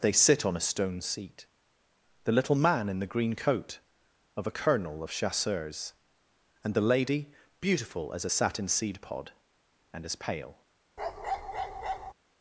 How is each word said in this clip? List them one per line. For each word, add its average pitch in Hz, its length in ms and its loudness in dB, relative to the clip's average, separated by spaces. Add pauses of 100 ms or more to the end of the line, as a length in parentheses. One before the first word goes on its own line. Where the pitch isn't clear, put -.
They 107 100 6
sit - 340 6
on 90 120 2
a 85 100 -2
stone 92 340 -2
seat. - 440 -8 (760)
The - 80 2
little 127 240 4
man 139 340 2
in 95 80 -2
the 95 160 -4
green 113 220 0
coat - 440 0 (560)
of 101 120 -4
a 110 40 -2
Colonel 85 540 0
of 80 60 -8
Chasseurs, 90 840 -4 (720)
and 107 100 -2
the 104 160 4
lady, 135 440 2 (260)
beautiful 120 540 -2
as 90 100 -6
a 92 60 -2
satin 98 400 0
seed 98 340 -2
pod, 67 300 -10 (600)
and 85 120 -10
as 82 100 -6
pale. 73 440 -6 (1800)